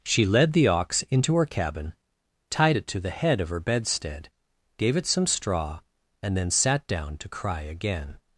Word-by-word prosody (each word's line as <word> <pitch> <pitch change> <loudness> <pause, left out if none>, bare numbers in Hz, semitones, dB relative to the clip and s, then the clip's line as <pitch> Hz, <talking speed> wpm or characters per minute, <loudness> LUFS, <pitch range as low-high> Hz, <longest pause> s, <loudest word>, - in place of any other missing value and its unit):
She 115 - +3
led 150 +11 +4
the 160 -6 +6
ox 85 -1 +1
into 135 +4 +2
her 165 -1 +4
cabin, 80 - -6 0.6
tied 155 -1 +4
it - - -4
to 100 - -4
the 95 0 -6
head 155 - 0
of 85 - -5
her 85 0 -5
bedstead, 85 -7 -3 0.5
gave 110 +3 +1
it 180 - -2
some 185 -2 +2
straw, 85 - -1 0.4
and 100 -2 -3
then 90 -1 -3
sat 140 +7 +3
down 75 -2 -6
to - - -13
cry 90 -6 -6
again. 80 -1 -7
100 Hz, 185 wpm, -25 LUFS, -, 0.6 s, the